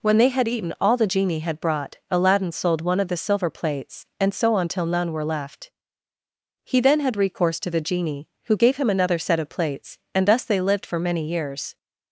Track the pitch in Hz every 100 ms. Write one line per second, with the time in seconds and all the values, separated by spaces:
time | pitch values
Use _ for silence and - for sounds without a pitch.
0 | 214 214 254 254 233 233 165 - 196 240
1 | 208 190 190 160 165 156 170 151 139 -
2 | _ 180 185 196 180 - 175 160 170 185
3 | 185 175 - 202 170 - 156 143 - -
4 | - _ 196 - 226 214 170 - 165 175
5 | 175 156 151 156 139 - - _ _ _
6 | _ _ _ _ _ _ _ 254 254 302
7 | 277 208 196 - 170 165 - 160 156 180
8 | 170 143 - _ - 214 240 269 247 190
9 | 180 170 - 160 151 - 160 139 - -
10 | _ 190 190 240 - 196 185 202 - 170
11 | 175 170 156 170 147 139 - - _ _
12 | _